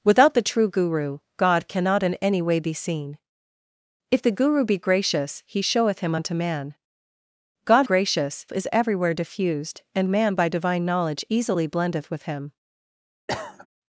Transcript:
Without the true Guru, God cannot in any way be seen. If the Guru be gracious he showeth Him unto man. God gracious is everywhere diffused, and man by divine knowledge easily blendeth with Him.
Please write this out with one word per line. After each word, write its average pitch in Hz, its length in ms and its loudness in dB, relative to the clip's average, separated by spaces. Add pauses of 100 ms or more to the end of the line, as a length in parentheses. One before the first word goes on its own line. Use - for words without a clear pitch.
Without 254 300 6
the 247 80 2
true 220 260 0
Guru, 160 520 -2 (180)
God 175 300 2
cannot 190 340 0
in 180 140 0
any 190 260 0
way 170 180 0
be 160 140 -4
seen. 151 460 -8 (880)
If 247 140 2
the 240 80 4
Guru 277 340 2
be 202 140 0
gracious 185 680 -2
he - 160 -4
showeth 220 380 0
Him 165 160 -2
unto 160 200 -4
man. 160 420 -4 (920)
God 254 200 6
gracious 185 680 0
is 190 220 -4
everywhere 196 400 0
diffused, 165 680 -4 (120)
and 190 160 0
man 208 220 2
by 170 160 0
divine 175 380 -2
knowledge 175 420 -2
easily 202 400 0
blendeth 170 400 -4
with 156 140 -8
Him. 143 280 -8 (1400)